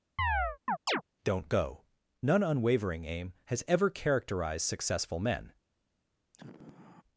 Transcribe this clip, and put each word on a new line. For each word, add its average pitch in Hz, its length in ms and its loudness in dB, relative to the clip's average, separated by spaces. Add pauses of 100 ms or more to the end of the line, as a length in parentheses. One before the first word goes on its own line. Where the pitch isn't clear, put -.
(1300)
Don't 95 240 0
go." 82 340 0 (380)
None 170 200 4
unwavering 113 640 2
aim 85 300 -6 (120)
has - 200 -2
ever 180 240 4
characterized 90 760 0
successful - 500 -2
men. 101 340 -2 (1700)